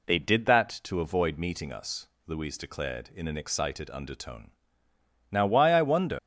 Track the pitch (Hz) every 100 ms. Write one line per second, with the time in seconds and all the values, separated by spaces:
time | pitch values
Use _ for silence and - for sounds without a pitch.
0 | - 87 - 113 113 120 107 - - 92
1 | 80 92 85 76 87 85 76 55 - -
2 | - _ - 80 76 - - - 71 62
3 | - - 82 76 - - 73 69 76 67
4 | 67 65 - 58 - _ _ _ _ _
5 | _ _ _ 101 101 120 156 170 143 160
6 | 180 65